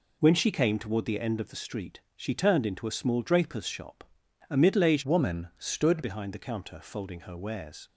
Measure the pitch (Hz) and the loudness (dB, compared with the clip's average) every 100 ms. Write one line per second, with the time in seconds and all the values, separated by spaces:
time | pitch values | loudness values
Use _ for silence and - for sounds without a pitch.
0 | _ _ 151 175 226 - 120 107 110 113 | _ _ 4 6 2 2 2 2 0 -2
1 | 104 104 113 110 107 - - 113 92 - | 0 -2 -2 -2 -4 -10 -8 -8 -8 -14
2 | _ _ - - 196 170 110 92 110 - | _ _ -6 0 4 4 2 -2 -6 -4
3 | 127 120 117 175 170 113 - - - _ | -2 -2 2 2 2 -6 -8 -10 -14 _
4 | - _ _ _ _ 135 170 196 170 147 | -20 _ _ _ _ 4 6 6 4 2
5 | 131 175 110 85 90 _ - - 151 165 | 2 2 2 -2 -8 _ -10 0 2 2
6 | 123 104 98 95 - 110 - 82 - 107 | -4 -6 -8 -8 -6 -8 -8 -16 -10 -10
7 | 95 87 - 87 101 110 76 - - | -8 -10 -10 -10 -8 -8 -10 -16 -20